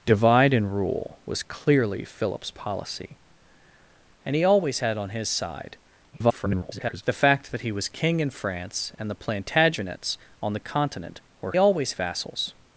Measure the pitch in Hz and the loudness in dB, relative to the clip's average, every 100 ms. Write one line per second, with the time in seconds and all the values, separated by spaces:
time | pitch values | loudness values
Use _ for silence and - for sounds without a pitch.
0 | - 104 113 120 139 123 101 101 95 - | 6 6 8 8 6 4 2 0 0 -2
1 | - - - - - - - 143 110 98 | -6 -12 -8 -8 -8 -4 2 4 2 -4
2 | 117 - 104 101 - - 104 95 - - | -10 -4 -4 -4 -10 -10 -6 -6 -8 -12
3 | - - _ _ _ _ _ _ _ _ | -12 -16 _ _ _ _ _ _ _ _
4 | _ _ - 147 180 202 160 - 117 107 | _ _ -4 0 4 4 4 -2 -2 -2
5 | 101 113 110 - 87 73 - - _ _ | -4 -4 -4 -4 -6 -8 -14 -18 _ _
6 | _ - 117 - 101 95 85 - 117 113 | _ 0 0 2 -2 -2 -4 -6 -6 -4
7 | - 120 143 139 - 127 120 101 - - | -4 2 4 4 -2 -6 -4 -4 -6 -2
8 | 160 170 147 - 101 90 87 - - - | -2 0 -2 -4 -6 -6 -8 -8 -10 -8
9 | 107 104 - 104 - 160 165 160 95 - | -8 -6 -4 -4 0 2 2 2 -8 -8
10 | - - - - 110 104 - 147 147 101 | -8 -10 -14 -8 -4 -4 -4 -2 -2 -4
11 | 85 87 _ _ 95 175 202 180 127 - | -12 -14 _ _ -2 4 4 4 -2 -2
12 | 87 85 - - - - _ | -4 -4 -8 -6 -6 -8 _